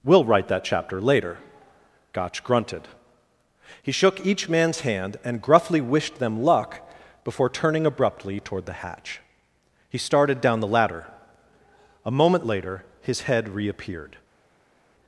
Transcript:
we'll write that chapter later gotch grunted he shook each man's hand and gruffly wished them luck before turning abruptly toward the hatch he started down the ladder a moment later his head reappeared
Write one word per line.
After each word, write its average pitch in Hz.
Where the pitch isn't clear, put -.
we'll 160
write 104
that 92
chapter 95
later 101
gotch -
grunted 107
he 135
shook 190
each 196
man's 165
hand 104
and 120
gruffly 160
wished 135
them 113
luck 139
before 123
turning 156
abruptly 104
toward 95
the 92
hatch -
he -
started 143
down 117
the 107
ladder 101
a 110
moment 160
later 95
his -
head 113
reappeared 98